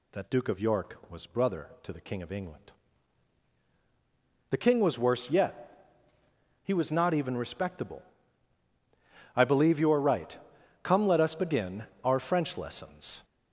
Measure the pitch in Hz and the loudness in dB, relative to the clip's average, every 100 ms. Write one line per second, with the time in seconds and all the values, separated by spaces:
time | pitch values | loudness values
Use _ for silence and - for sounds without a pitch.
0 | _ 104 95 127 120 95 110 104 85 - | _ -12 0 0 0 -2 0 0 -2 -16
1 | - 85 - 117 123 87 71 - - 80 | -16 -16 -8 -2 0 -2 -12 -16 -14 -14
2 | - 98 85 101 92 78 - _ _ _ | -8 -8 -6 -8 -10 -14 -20 _ _ _
3 | _ _ _ _ _ _ _ _ _ _ | _ _ _ _ _ _ _ _ _ _
4 | _ _ _ _ _ - 240 247 190 - | _ _ _ _ _ 2 2 4 2 4
5 | 123 123 - 170 170 - - - _ _ | 2 2 2 2 2 -4 -20 -20 _ _
6 | _ _ _ _ _ _ - 190 147 156 | _ _ _ _ _ _ -4 -2 0 0
7 | 175 156 127 123 120 - 180 - 101 71 | 2 0 -2 -4 -6 -4 -6 -4 -10 -10
8 | - _ _ _ _ _ _ _ _ _ | -18 _ _ _ _ _ _ _ _ _
9 | _ - - 123 123 139 160 151 156 151 | _ -20 -6 2 4 6 4 4 2 2
10 | 143 110 80 - - - _ _ - 190 | 2 0 -4 -16 -20 -20 _ _ 0 2
11 | 208 165 160 - 175 135 92 98 110 - | 4 4 2 0 -2 -2 -2 -8 -12 -4
12 | 127 131 - 180 160 - 78 - - 76 | 0 0 0 -2 -2 -8 -10 -12 -16 -16
13 | - - _ _ _ | -14 -14 _ _ _